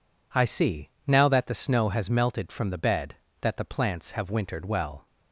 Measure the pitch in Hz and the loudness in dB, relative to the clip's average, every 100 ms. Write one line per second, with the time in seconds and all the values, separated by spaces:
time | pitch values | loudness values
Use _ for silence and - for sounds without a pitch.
0 | _ _ _ 127 123 - 147 76 69 _ | _ _ _ 0 0 2 0 0 -10 _
1 | - 139 143 131 - 117 - 123 107 107 | 2 4 6 4 2 -4 2 2 2 0
2 | 95 117 120 117 87 - 104 90 117 92 | 0 2 2 -2 -8 -4 -4 0 0 0
3 | 71 - _ _ 113 - 123 - 117 87 | -2 -12 _ _ -4 -2 -6 -2 -2 -2
4 | - - 92 110 95 82 92 101 76 69 | -4 -6 -2 -2 -2 -6 -4 -2 -2 -8
5 | _ _ _ | _ _ _